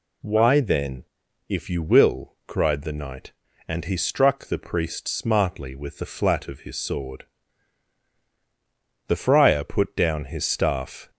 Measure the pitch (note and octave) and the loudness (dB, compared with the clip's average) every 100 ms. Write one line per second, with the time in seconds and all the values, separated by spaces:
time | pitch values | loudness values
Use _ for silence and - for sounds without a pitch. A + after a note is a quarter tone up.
0 | _ _ G#2+ G#2+ A#2 C#3+ G#2+ D2+ C#2 C2 | _ _ 0 4 6 4 2 0 0 -8
1 | - _ _ _ _ F#2+ - F2 D#2+ B2 | -14 _ _ _ _ -6 -2 -4 4 6
2 | G2+ C2 C2+ _ - F#2+ D#2+ D2+ C#2+ D2+ | 6 2 -12 _ -8 0 2 0 -4 -6
3 | C#2 C2 - _ _ _ - E2 F2 F#2 | -8 -10 -14 _ _ _ -6 -6 -2 -4
4 | - - C3+ - - E2 - E2+ D#2+ - | -4 2 2 2 -6 -6 -2 -4 -2 -6
5 | - - A#2 G#2+ F#2 - C2+ C2+ C#2+ - | -10 -6 0 2 2 -2 -10 -8 -10 -8
6 | - - G2 E2 - C#2 - - - D#2 | -10 0 0 0 -4 -12 -10 -10 -6 -6
7 | C2+ C2 - _ _ _ _ _ _ _ | -6 -12 -16 _ _ _ _ _ _ _
8 | _ _ _ _ _ _ _ _ _ _ | _ _ _ _ _ _ _ _ _ _
9 | _ F2 - D3 C3+ D2 C#2 G#2 G2+ - | _ -2 4 4 6 2 -2 -2 0 0
10 | E2+ D#2 C#2+ D2+ - - E2 C#2 C2 - | 0 0 -6 -6 -6 0 0 0 -6 -14
11 | - | -20